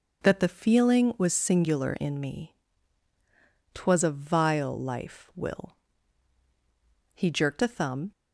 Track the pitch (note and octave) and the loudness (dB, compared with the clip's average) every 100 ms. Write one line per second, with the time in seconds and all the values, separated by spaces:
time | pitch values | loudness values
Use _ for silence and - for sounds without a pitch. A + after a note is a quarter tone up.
0 | _ _ G3+ F#3+ F3+ - - A#3 A#3+ B3 | _ _ 2 2 -2 0 2 4 4 4
1 | A#3+ - F3 - - F3+ D#3+ D3 C3 - | 2 0 -2 0 2 2 2 0 -2 -4
2 | C#3+ C#3+ C#3 - D#3 _ _ _ _ _ | -4 -6 -8 -10 -14 _ _ _ _ _
3 | _ _ _ _ _ _ _ - - F3+ | _ _ _ _ _ _ _ -6 0 2
4 | E3 C#3+ C#3+ E3 D#3 D3+ C3+ B2+ C3 A#2+ | 2 -2 -2 2 2 0 -2 -4 -6 -6
5 | - - - F3+ - - - _ _ _ | -10 -16 -20 -8 -8 -8 -14 _ _ _
6 | _ _ _ _ _ _ _ _ _ _ | _ _ _ _ _ _ _ _ _ _
7 | _ - F3+ D3 D3+ - A#3+ - D3 C3 | _ -2 -2 2 -2 0 -4 -2 -4 -4
8 | G3 _ _ | -8 _ _